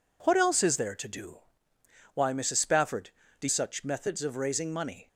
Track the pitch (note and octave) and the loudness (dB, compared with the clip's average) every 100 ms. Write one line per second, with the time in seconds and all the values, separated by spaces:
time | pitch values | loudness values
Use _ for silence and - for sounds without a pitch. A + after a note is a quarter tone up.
0 | _ _ - F#4 F4+ - F#3 - G#2+ G2 | _ _ 2 4 4 4 2 2 -2 -6
1 | - - F#2 D#2+ _ _ _ _ _ - | -10 -10 -12 -16 _ _ _ _ _ -20
2 | - - C3+ C3+ B2+ C3 - D#3 D3 A#2 | -10 0 0 0 0 0 4 4 4 -2
3 | - _ _ _ C#3 - A#2+ - C#3 C#3 | -8 _ _ _ -2 0 -2 -4 -4 -4
4 | G3+ E3 D3 B2+ C3+ C#3 D#3+ D#3+ D#3 - | -4 -4 -4 -2 -2 0 -2 -4 -6 -8
5 | - | -20